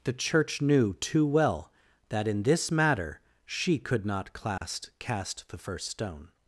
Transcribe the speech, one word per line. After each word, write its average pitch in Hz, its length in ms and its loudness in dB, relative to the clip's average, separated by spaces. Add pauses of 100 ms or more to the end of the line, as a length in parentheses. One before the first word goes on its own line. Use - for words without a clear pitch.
The 127 100 -2
Church 151 500 0
knew 139 300 4
too 151 340 2
well 139 440 2 (380)
that 107 180 -2
in 104 140 0
this 151 300 2
matter 139 500 0 (240)
she - 320 0
could - 280 -2
not 98 280 -4
cast - 640 -6
cast - 520 -6
the 104 100 -12
first 90 320 -8
stone. 80 400 -8 (200)